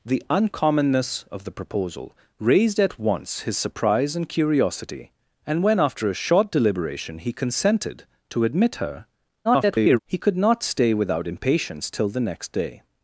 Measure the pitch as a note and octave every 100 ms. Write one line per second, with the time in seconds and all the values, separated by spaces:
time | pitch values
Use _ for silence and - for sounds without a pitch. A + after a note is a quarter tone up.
0 | A#2 C3 - F#3 G#3+ - D#3 D3+ C#3+ C3
1 | B2+ - - F#2+ F#2+ - F#2 G#2 F#2 D2
2 | B1+ _ _ _ G#2+ D#3+ A3+ G3+ G3 -
3 | A2 F2 F2+ - - G#2 - - A2 G#2+
4 | D3 E3 E3+ - D3+ D3 F#2+ - G2+ C#2
5 | A#1+ _ _ _ - D#3+ G3 G#3+ C#3+ -
6 | G#2+ F#2 - F3 G#3+ D3 A2 F#2 D#2+ D2+
7 | - E2 F#2 - B2+ - G3 A3 E2 B1
8 | - _ _ A#2+ A2+ C#3+ A#3 - D#2 C#2+
9 | - _ _ _ A3+ B3 G3+ - G#3+ B2
10 | _ F3+ - F3+ G#3 A3+ - - A#2 G#2+
11 | F#2+ E2 E2+ E2+ B2+ E3 - D2+ - -
12 | G#2 A#2+ A2 E2+ - G2+ D#2+ A#1+ _ _